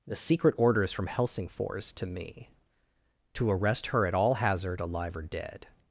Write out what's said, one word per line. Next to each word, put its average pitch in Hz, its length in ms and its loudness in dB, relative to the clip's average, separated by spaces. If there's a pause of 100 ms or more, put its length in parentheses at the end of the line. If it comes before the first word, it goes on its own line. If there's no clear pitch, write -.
"The - 80 -4
secret - 420 4
orders 110 340 4
from 95 160 -4
Helsingfors - 880 -4
to - 100 -6
me 90 460 -10 (840)
to 117 160 0
arrest 101 380 2
her 113 180 2
at 87 80 0
all 107 220 4
hazard 92 440 0
alive 85 360 -4
or 82 60 -8
dead." - 460 -10 (240)